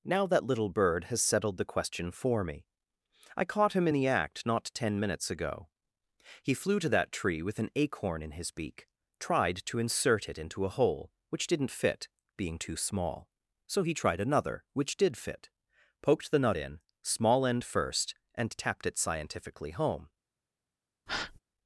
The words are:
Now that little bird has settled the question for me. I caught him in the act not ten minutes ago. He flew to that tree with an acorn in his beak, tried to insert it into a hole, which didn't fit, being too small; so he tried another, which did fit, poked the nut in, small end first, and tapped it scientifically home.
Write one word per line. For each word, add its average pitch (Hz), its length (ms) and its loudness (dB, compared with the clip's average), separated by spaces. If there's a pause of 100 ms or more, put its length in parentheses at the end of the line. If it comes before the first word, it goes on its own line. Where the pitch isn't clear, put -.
Now 190 220 2
that 175 180 2
little 113 260 2
bird 87 360 4
has - 160 -2
settled 104 360 2
the 98 80 0
question - 460 -4
for 117 320 0
me. 78 220 -6 (720)
I 190 80 0
caught 208 280 2
him 180 140 4
in 156 60 4
the 139 160 4
act 104 400 0
not 113 260 0
ten 104 260 0
minutes 101 300 -2
ago. 82 400 -4 (720)
He 139 120 -2
flew 202 260 0
to 165 100 0
that 101 220 4
tree 82 320 0
with 98 160 -4
an 110 160 -2
acorn 95 480 -2
in 78 100 -10
his 80 200 -8
beak, - 340 -10 (320)
tried 95 460 0
to - 140 -4
insert 117 500 2
it 76 100 -8
into 80 240 -6
a 95 100 -2
hole, 87 380 2 (200)
which - 160 -4
didn't 143 240 0
fit, - 360 -2 (300)
being 82 220 -4
too 80 180 -6
small; 87 520 -4 (380)
so 202 160 -2
he 165 100 0
tried 92 280 0
another, 113 420 0 (100)
which 143 220 -2
did 175 220 2
fit, - 320 -10 (520)
poked 147 300 2
the 151 80 4
nut 113 180 4
in, 73 260 -6 (220)
small 120 440 2
end 120 180 0
first, - 500 -2 (200)
and 117 240 -2
tapped - 260 -6
it - 140 -2
scientifically 80 720 -6
home. 87 400 -4 (1600)